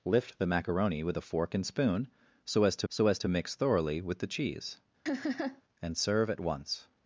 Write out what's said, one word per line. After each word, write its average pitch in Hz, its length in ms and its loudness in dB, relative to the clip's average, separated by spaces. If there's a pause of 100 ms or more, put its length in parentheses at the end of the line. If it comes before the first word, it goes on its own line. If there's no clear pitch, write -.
Lift 110 360 2
the 95 80 4
macaroni 87 560 2
with 85 140 0
a 82 40 -4
fork 85 320 -2
and 98 120 -2
spoon 123 420 0 (380)
so - 180 2
as 98 140 4
to 104 120 -4
so 110 180 2
as 101 120 4
to - 100 -2
mix 90 280 0
thoroughly 85 460 2
with 90 180 -4
the 104 80 -4
cheese, - 520 -6 (1040)
and 82 140 -4
serve 110 340 0
at 95 100 -4
once. 76 480 -6 (180)